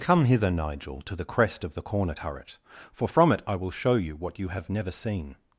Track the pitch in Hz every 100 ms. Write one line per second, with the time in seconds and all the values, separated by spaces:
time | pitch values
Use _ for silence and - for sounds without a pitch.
0 | - 175 123 123 101 85 76 71 - 67
1 | - 90 85 - 110 - 85 85 - 101
2 | 90 76 80 67 - - _ - - -
3 | 127 - 170 104 - 95 92 - 127 123
4 | 80 76 87 - 92 87 85 101 92 -
5 | 117 98 71 65 _